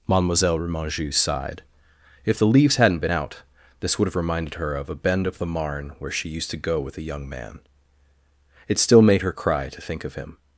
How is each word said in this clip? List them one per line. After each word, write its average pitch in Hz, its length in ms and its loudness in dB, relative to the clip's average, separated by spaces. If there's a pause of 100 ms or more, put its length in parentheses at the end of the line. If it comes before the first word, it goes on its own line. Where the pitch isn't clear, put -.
Mademoiselle 90 520 2
Remanjou 80 540 -4
sighed; 69 480 -4 (640)
if 107 120 0
the 107 100 4
leaves 135 280 6
hadn't 101 240 4
been 82 120 -2
out 82 340 -6 (380)
this - 180 -4
would 101 80 2
have 92 100 -6
reminded 82 380 -2
her 76 200 -6
of 71 140 -6
a 80 60 -8
bend 92 320 0
of 92 120 -6
the 87 80 -4
Marne 73 520 -6
where 71 120 -8
she - 180 -8
used 80 220 -8
to 87 60 -6
go 80 240 -2
with - 180 -10
a 80 40 -8
young 73 260 -8
man. 60 320 -12 (1040)
It 101 120 0
still 113 240 8
made 98 200 6
her 92 100 -2
cry 71 360 -2
to - 120 -14
think 80 240 -8
of 73 100 -8
him. - 240 -12 (180)